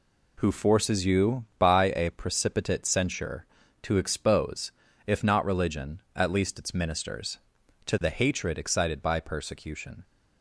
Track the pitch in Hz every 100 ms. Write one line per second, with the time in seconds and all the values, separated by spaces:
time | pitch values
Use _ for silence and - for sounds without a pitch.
0 | _ _ _ - 104 - 101 107 - 104
1 | 92 92 101 127 113 _ 90 92 95 -
2 | 85 - 92 - 104 - - 90 - 98
3 | 92 - 71 69 - _ _ _ - 98
4 | 85 - 110 98 - - - _ _ _
5 | - 104 104 101 98 92 87 76 67 85
6 | _ - 90 98 92 - - 90 82 80
7 | - - - - _ _ _ _ - 104
8 | 82 - 127 - 90 76 73 - 85 73
9 | 80 82 - 78 - 76 80 73 - 110
10 | - _ _ _